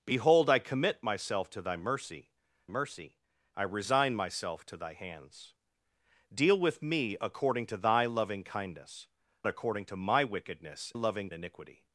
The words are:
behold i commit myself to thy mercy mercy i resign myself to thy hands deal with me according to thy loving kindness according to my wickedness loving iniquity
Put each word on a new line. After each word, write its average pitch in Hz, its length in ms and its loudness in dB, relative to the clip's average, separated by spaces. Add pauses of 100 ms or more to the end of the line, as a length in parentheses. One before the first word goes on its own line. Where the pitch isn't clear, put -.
behold 147 440 6
i 131 100 6
commit 139 440 -2
myself 104 480 -2
to 101 100 -10
thy 90 160 -4
mercy 87 540 -6 (340)
mercy 110 520 -8 (400)
i 98 60 -2
resign 110 520 2
myself 90 520 -4
to 95 100 -14
thy 80 160 -10
hands 80 640 -16 (800)
deal 175 260 6
with 165 240 0
me 151 380 0
according 120 460 0
to 110 100 -6
thy 113 280 4
loving 107 380 -2
kindness 90 640 -8 (400)
according 104 380 -2
to 98 120 -10
my 107 260 2
wickedness 87 720 -8
loving 107 420 -2
iniquity 82 600 -14